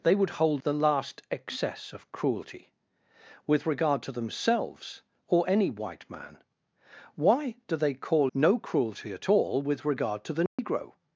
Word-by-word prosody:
They 170 - +6
would 195 -3 +2
hold 155 -5 +1
the 145 +1 0
last 150 -2 +1
excess - - -5
of - - -16
cruelty - - -4 0.7
with 150 +1 +2
regard 150 -4 +1
to 135 - -7
themselves, 120 - -2 0.2
or 175 -1 +3
any 200 +1 +3
white - - -9
man; - - -14 0.8
why 260 -5 +3
do 165 - -1
they 150 -2 +1
call 140 +1 +2
no 165 - +5
cruelty 110 - -2
at 95 - -9
all 195 -9 +4
with 145 0 -2
regard 110 -8 -1
to - - -4
the 165 +3 0
negro? 240 +7 -4
150 Hz, 155 wpm, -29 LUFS, 135-175 Hz, 0.8 s, They